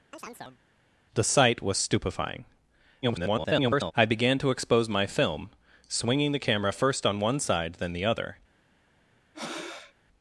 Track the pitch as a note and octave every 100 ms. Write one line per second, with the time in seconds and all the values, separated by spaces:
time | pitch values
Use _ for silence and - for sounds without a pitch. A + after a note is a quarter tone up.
0 | _ - - A#3+ B2 B2+ _ _ _ _
1 | _ - G#2 - B2 - G2 F#2+ - G#2+
2 | F#2+ - D#2 - - _ _ _ _ _
3 | B2 G#2 F#2 A2 - D3+ B2+ C#3 F#2+ B2
4 | A2 A2 A#2+ C3+ C#3 - - A#2 A2+ G2+
5 | G2+ - A#2+ D2+ F2+ _ _ - _ -
6 | A#2 C#3 D3 C#3+ - G#2+ G2+ - C3+ C3+
7 | G#2+ G2+ G#2+ C#3+ - F2+ E2 E2+ F2+ F2
8 | G2+ A2 F2 - _ _ _ _ _ _
9 | _ _ _ - - - - - - _
10 | _ _